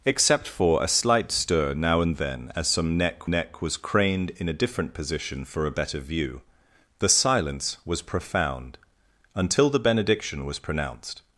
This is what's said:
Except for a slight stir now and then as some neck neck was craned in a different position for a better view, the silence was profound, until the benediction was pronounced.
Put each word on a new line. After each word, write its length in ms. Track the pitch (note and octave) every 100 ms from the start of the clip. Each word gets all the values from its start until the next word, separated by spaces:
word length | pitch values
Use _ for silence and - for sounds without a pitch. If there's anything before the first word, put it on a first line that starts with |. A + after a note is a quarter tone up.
Except 440 | - - - D3 -
for 360 | - F2+ D#2+
a 40 | -
slight 440 | - A#2 A#2 -
stir 440 | - - E2 C#2+
now 260 | C#2+ E2 E2+
and 160 | E2+ D2
then 340 | C#2+ B1+ B1
as 120 | - D#2+
some 300 | - E2 E2+
neck 320 | F2 - -
neck 320 | E2+ - -
was 160 | E2 -
craned 540 | - G#2+ G2 F#2+ F2+ -
in 100 | E2+
a 60 |
different 380 | D2+ B2 - D#2
position 520 | - D2 D#2 - C2+
for 220 | C2+ D#2+ D2+
a 60 |
better 280 | C#2 D2 D2+
view, 420 | C2+ D#2+ C#2 B1+ _ _ _ _ _ _
the 120 | G2
silence 680 | - C3 B2+ D2+ C#2 - - -
was 160 | E2+
profound, 800 | - F#2 - F#2+ D2+ B1+ B1+ - _ _ _ _ _ G#2
until 340 | F#2 - C#3+
the 100 | C3+
benediction 640 | A#2 A2+ G2+ G#2+ - D2
was 140 | C#2 C#2+
pronounced. 680 | - D#2 C#2 A#1+ - - _